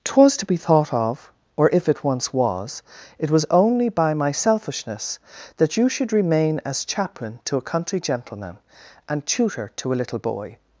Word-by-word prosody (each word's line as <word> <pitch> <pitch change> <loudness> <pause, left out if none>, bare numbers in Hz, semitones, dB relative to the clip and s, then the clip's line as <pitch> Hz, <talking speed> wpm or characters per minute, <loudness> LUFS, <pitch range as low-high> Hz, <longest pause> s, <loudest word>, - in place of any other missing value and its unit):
'Twas 275 0 +7
to - - -3
be 185 -2 0
thought 155 -4 +3
of, 115 +3 -2 0.2
or 155 +1 +5
if 180 -1 +1
it 150 - +1
once 130 -3 -1
was, 115 -8 -2 0.4
it 155 - -2
was 155 0 +4
only 230 +7 +4
by 165 -6 +1
my 145 -1 0
selfishness, 220 +8 -2 0.4
that 160 +2 +2
you 235 +2 +5
should 260 -2 -2
remain 155 -7 +2
as 135 -2 -3
chaplain 130 - -5
to 140 - -1
a - - -3
country 170 +7 -3
gentleman 110 - -6 0.5
and 150 -1 -4
tutor 230 +5 -1
to 130 - -3
a - - -1
little 125 -1 -4
boy. - - -6
155 Hz, 180 wpm, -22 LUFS, 130-195 Hz, 0.5 s, Twas